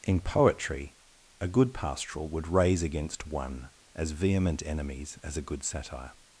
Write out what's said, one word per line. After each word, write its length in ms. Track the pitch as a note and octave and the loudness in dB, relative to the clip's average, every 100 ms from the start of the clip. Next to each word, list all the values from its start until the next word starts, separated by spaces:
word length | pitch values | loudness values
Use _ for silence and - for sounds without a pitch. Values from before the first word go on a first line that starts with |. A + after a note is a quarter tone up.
In 160 | - F#2 | 4 2
poetry, 760 | - C#3+ C#3 - - C#2 C#2+ - - _ _ - | 2 6 6 4 -6 -6 -8 -16 -20 _ _ -6
a 80 | F#2 | 0
good 280 | G#2 B2+ | 4 4
pastoral 520 | B2+ D#2 C2 - D2 D#2 | 2 -4 -4 -8 -8 -4
would 180 | D#2+ D#2+ | -4 2
raise 340 | F#2 F2+ F#2 | 4 6 4
against 460 | E2 D#2 D#2 - D#2 | 0 -2 -6 -8 -6
one 420 | D2+ C2 C2 B1 - _ | -6 -6 -10 -12 -18 _
as 180 | - D#2+ | -6 -4
vehement 520 | D2+ F#2+ F#2+ F2+ D2+ | 0 2 4 2 0
enemies 540 | D#2 D#2 C#2+ C2 D2 - | -4 -4 -4 -6 -10 -12
as 160 | D2 D2+ | -8 -8
a 60 | |
good 180 | C2+ D2 | -6 -6
satire. 520 | - D#2 - C2+ B1 - - _ | -4 -6 -8 -12 -12 -16 -20 _